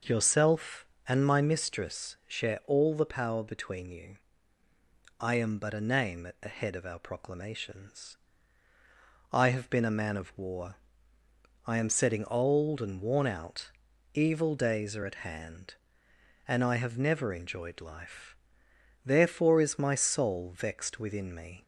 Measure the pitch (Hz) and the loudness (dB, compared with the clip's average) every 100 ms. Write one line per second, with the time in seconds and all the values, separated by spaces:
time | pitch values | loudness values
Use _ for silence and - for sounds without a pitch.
0 | - 113 - 147 156 160 - - - _ | 0 2 4 6 6 4 -2 -14 -18 _
1 | - 131 139 143 147 156 - - 85 - | 0 4 6 6 4 2 -2 -4 -6 -8
2 | - - _ - 117 107 - 143 156 156 | -12 -14 _ -2 -2 -2 2 4 4 2
3 | 147 - 117 113 110 107 - 92 90 85 | 0 0 -2 -2 -4 -10 -8 -8 -8 -12
4 | 87 98 _ _ _ _ _ _ _ _ | -16 -20 _ _ _ _ _ _ _ _
5 | - _ 117 120 110 107 107 107 107 135 | -20 _ 0 2 0 -2 -4 -2 0 0
6 | 110 87 87 - 107 - 107 90 90 85 | 0 -6 -12 -12 -14 -6 -6 -4 -10 -12
7 | - 90 - 87 101 110 - 95 98 - | -10 -12 -10 -10 -10 -10 -12 -14 -18 -18
8 | - - _ _ _ _ _ _ _ - | -18 -20 _ _ _ _ _ _ _ -20
9 | - _ _ 123 127 127 123 123 117 107 | -20 _ _ 4 4 2 0 2 2 0
10 | 107 101 92 - 92 90 90 98 _ _ | 0 -2 -6 -10 -8 -8 -10 -14 _ _
11 | _ _ _ _ _ _ - 117 110 - | _ _ _ _ _ _ -2 0 0 2
12 | 127 110 107 120 131 147 151 143 107 95 | 2 0 -2 0 4 4 2 -2 -4 -4
13 | 107 143 135 90 82 - - _ _ _ | 0 2 2 -2 -8 -12 -16 _ _ _
14 | _ - 156 156 160 143 120 110 104 104 | _ 0 2 2 0 2 0 0 -2 -4
15 | 98 - 92 80 80 85 92 - _ _ | -6 -6 -10 -10 -12 -16 -18 -20 _ _
16 | _ _ _ _ - 120 123 120 123 117 | _ _ _ _ -2 2 2 2 0 0
17 | 143 156 120 87 87 90 85 - 82 78 | 0 2 0 -4 -8 -8 -8 -10 -14 -14
18 | 80 - - - _ _ _ _ _ _ | -16 -16 -20 -20 _ _ _ _ _ _
19 | 127 143 170 - 165 160 151 - 139 135 | 2 6 6 6 6 8 6 2 0 2
20 | - - 120 90 90 90 110 - - - | 2 2 2 0 -6 -6 -6 -6 -8 -6
21 | 107 101 95 85 82 87 | -6 -4 -6 -8 -14 -16